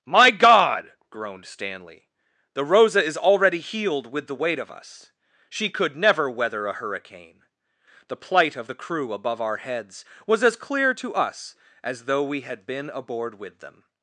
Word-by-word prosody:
"My 250 +1 +9
God!" 230 0 +6 0.2
groaned 100 -4 -12
Stanley. 95 -4 -12 0.4
"The 135 - -4
Rosa 200 +4 +5
is 155 0 -4
already 190 -1 +4
heeled 165 -4 -5
with 145 0 -7
the 140 - -8
weight 160 +4 -2
of - - -9
us. - - -20 0.4
She 215 -2 -3
could 155 -5 -3
never 165 -5 +3
weather 115 -4 -4
a 100 - -4
hurricane!" 85 -3 -12 0.6
The - - -9
plight - - +1
of - - -12
the - - -10
crew - - -7
above 115 +3 -6
our 110 -1 -3
heads 115 -7 -10 0.2
was 225 +3 +1
as 230 -1 +4
clear 270 -1 0
to 245 - -9
us - - -4 0.3
as 125 -2 -8
though 140 +1 -1
we 140 0 -5
had 125 -1 -12
been 140 +3 -8
aboard 115 -4 -9
with - - -16
them. - - -21
140 Hz, 175 wpm, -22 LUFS, -, 0.6 s, My